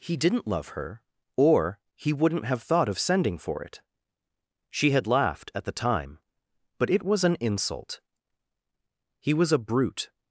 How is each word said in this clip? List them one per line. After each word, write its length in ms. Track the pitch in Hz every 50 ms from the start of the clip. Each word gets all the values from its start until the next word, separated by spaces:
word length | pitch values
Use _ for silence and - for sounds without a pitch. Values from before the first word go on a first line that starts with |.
He 160 | - - 170
didn't 300 | 135 151 180 220 240 -
love 220 | 107 98 80 71 -
her 340 | - - 71 73 104 - _ _ _ _ _ _ _
or 420 | - 139 160 156 101 80 85 101 _ _ _ _
he 160 | _ - 143
wouldn't 340 | 151 135 156 165 165 170 110
have 180 | 120 131 117 -
thought 260 | - 165 170 147 104
of 80 | 98
sending 400 | - - - 180 190 160 107 87
for 240 | 78 - - 76 73
it. 200 | 73 - - - _ _ _ _ _ _ _ _ _ _ _ _ _ _ _ _ _ _
She 220 | - - 147 143
had 140 | 139 139 104
laughed 460 | 104 120 135 135 92 71 - - - -
at 120 | - -
the 60 | 107
time 460 | - - 113 120 117 82 71 69 76 _ _ _ _ _ _ _ _ _ _ _ _ _
but 80 | 123 113
it 140 | 170 202 -
was 200 | 185 208 196 190
an 140 | 175 175 -
insult. 640 | 120 113 101 98 - - 76 65 - - - - _ _ _ _ _ _ _ _ _ _ _ _ _ _ _ _ _ _ _ _ _ _ _ _
He 160 | _ 147 151
was 160 | 156 175 151
a 80 | 156 131
brute. 500 | 110 - 113 131 131 95 - - - - _ _ _ _